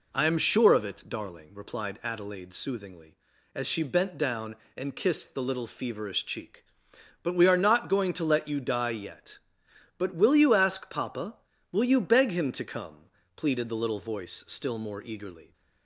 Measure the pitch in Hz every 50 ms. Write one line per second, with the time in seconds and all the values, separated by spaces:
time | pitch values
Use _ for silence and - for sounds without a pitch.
0 | _ _ - 131 147 160 165 156 - - - 208 240 202 151 123 104 101 95 -
1 | - 107 113 110 104 95 87 82 78 78 98 101 101 - - 117 107 101 95 -
2 | - 117 113 107 104 101 104 95 90 92 90 - - 139 127 107 98 95 92 85
3 | 80 82 _ _ _ _ _ _ _ _ _ - 139 - - 165 156 131 110 175
4 | 190 190 175 139 151 131 120 110 110 107 110 _ _ _ _ - 135 143 135 -
5 | - 185 156 - - - _ 139 127 127 131 127 120 110 - - 131 123 107 104
6 | 107 101 92 - - - - 117 87 _ - - _ _ _ _ _ _ - -
7 | - - _ _ _ 175 180 175 175 185 185 180 185 208 226 240 190 147 196 196
8 | 190 185 175 - 165 156 151 151 - 156 147 143 127 - 123 120 120 120 117 107
9 | 98 95 82 - _ - - - _ _ _ _ _ _ _ - _ _ _ _
10 | 180 185 190 160 196 254 294 294 294 285 226 196 190 190 - - - - - 151
11 | 123 107 - 127 123 127 127 _ _ _ _ _ _ _ - 190 247 240 262 262
12 | 185 - 226 254 277 233 170 175 156 131 - - 117 - - 117 95 80 76 76
13 | 78 _ _ _ _ _ _ - - 151 131 120 120 113 113 110 117 113 107 101
14 | 92 117 110 101 90 85 - - - - - - - 131 117 110 110 104 104 104
15 | 117 120 110 98 101 98 87 82 76 _ _ _ _ _ _ _ _